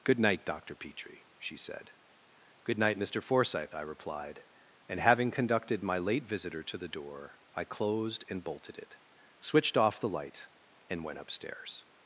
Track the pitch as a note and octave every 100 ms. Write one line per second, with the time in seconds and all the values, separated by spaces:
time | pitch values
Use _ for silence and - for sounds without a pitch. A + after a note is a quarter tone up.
0 | - B2 G#2+ F2+ - D#2+ - D2 D2+ -
1 | - - - - - D2+ - C#2+ - -
2 | - - - - - - - G#2+ G#2+ G2
3 | G2 A2+ - B2+ A#2+ F2 D2+ D#2 D2+ D#2
4 | - D2+ D2 D2+ - - - - - F2+
5 | A2+ A#2+ B2 B2 A#2 A#2 - G#2+ G2 F#2
6 | F2+ B2+ A2+ G#2 F2+ D#2+ D#2 F2 F2 D#2+
7 | C#2+ C#2+ D2 - - - E2+ - G#2 A2
8 | A2 G#2+ - F#2+ E2+ D2+ - - - -
9 | - - - _ - D#3 - C3 A2 -
10 | A2+ E2 C#2 - - - _ _ - F2
11 | D#2 C#2 C#2+ - - - - - - _